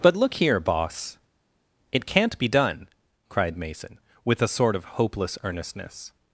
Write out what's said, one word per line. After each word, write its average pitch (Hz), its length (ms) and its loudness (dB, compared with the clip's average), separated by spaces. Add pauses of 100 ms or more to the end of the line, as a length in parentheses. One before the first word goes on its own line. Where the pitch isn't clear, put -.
"But 175 140 8
look 254 200 2
here, 139 240 2
boss, 82 580 -2 (760)
it 127 140 -2
can't 220 320 0
be 123 100 0
done," 107 420 2 (400)
cried 85 280 0
Mason, 80 420 -10 (260)
with 117 160 2
a 113 60 2
sort 113 280 2
of 87 80 -4
hopeless 107 600 -2
earnestness. 87 680 -10 (220)